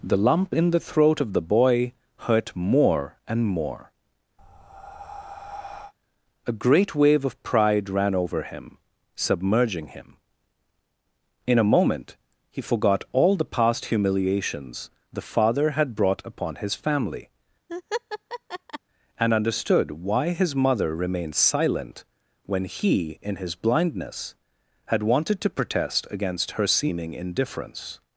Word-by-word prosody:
The - - +1
lump 165 - +2
in 170 +1 +2
the 170 - +3
throat 155 -1 +3
of 110 -8 -3
the - - 0
boy 120 +6 +3 0.3
hurt 115 -1 0
more 90 - +2
and 115 +1 0
more. 80 - -4 2.5
A 120 - -2
great 140 - +3
wave 145 -1 +4
of 130 - -4
pride 105 -3 +2
ran 100 0 0
over 90 -2 -1
him, - - -13 0.4
submerging 95 - 0
him. - - -18 1.3
In 125 -1 +4
a 105 -2 +3
moment - - +2 0.3
he - - -7
forgot 105 -4 +1
all 180 +10 +4
the - - -1
past 115 -1 0
humiliations 95 - -2 0.2
the - - -6
father 140 +8 +1
had 145 -5 -1
brought 95 -1 +1
upon - - -7
his 100 0 -3
family, 150 -2 -3 1.9
and 115 -1 +2
understood 110 -7 0
why 105 - 0
his 175 -4 -1
mother 130 -12 +1
remained 90 -2 -4
silent - - +2 0.4
when 95 -1 -2
he, 90 - -1
in 100 -1 -5
his 90 -3 -6
blindness, 150 - -2 0.5
had 110 -1 0
wanted 150 - +1
to - - +1
protest - - -2
against 95 -4 -3
her - - -1
seeming 85 -2 0
indifference. 90 0 -6
110 Hz, 125 wpm, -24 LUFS, 95-135 Hz, 2.5 s, wave